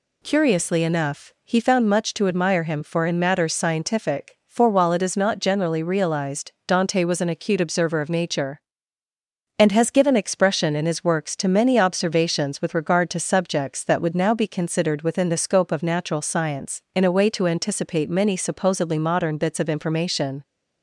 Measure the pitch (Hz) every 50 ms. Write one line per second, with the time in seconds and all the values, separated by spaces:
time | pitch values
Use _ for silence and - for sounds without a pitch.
0 | _ _ _ _ _ - - 302 311 269 196 170 - - 175 165 165 165 170 170
1 | 156 147 147 - - - _ _ _ _ - 233 - - 254 254 233 208 202 220
2 | 220 - - - 202 185 175 180 180 190 196 170 165 156 160 147 147 - - 170
3 | 165 170 175 175 175 180 190 180 165 160 - - - 170 160 160 160 - 226 214
4 | - - 143 143 - - _ _ _ _ _ - 240 233 202 190 175 170 175 180
5 | 185 185 - 196 196 214 - 185 - 190 196 202 185 165 160 160 160 170 185 202
6 | 190 165 156 147 139 139 139 - - - _ _ _ - 185 185 190 190 - 190
7 | 175 175 180 165 185 170 165 _ - - 202 180 175 160 - 185 170 160 165 160
8 | 147 151 170 170 170 165 - 165 143 135 143 _ _ _ _ _ _ _ _ _
9 | _ _ _ _ _ _ _ _ _ _ _ - 214 214 190 226 240 - - 269
10 | 277 285 262 214 - - - - 190 190 190 - - 160 151 147 156 165 165 -
11 | - 175 165 156 - - - - - 185 185 202 233 262 254 226 190 185 - -
12 | - 170 156 165 165 170 - - 147 139 143 - - 165 - 165 156 - 180 175
13 | 175 165 - 170 - - - 190 180 - - 151 139 131 - - - - 156 -
14 | - 170 165 180 180 208 233 226 226 - - 190 175 170 - 185 165 156 151 147
15 | 156 165 - - 180 175 170 160 - - - 190 180 - 185 - 175 170 165 175
16 | - - 170 151 - - - 175 165 156 143 139 - - - - _ _ _ 185
17 | 190 180 175 190 202 220 - - 185 175 165 170 - 214 202 - 175 - - 160
18 | 151 - 170 185 208 214 185 175 - - 156 - - 185 190 - 180 160 160 156
19 | 156 160 170 180 175 160 156 147 165 160 - - 165 160 156 151 - 165 156 160
20 | 170 180 - - 147 135 135 143 - _ _ _ _ _ _ _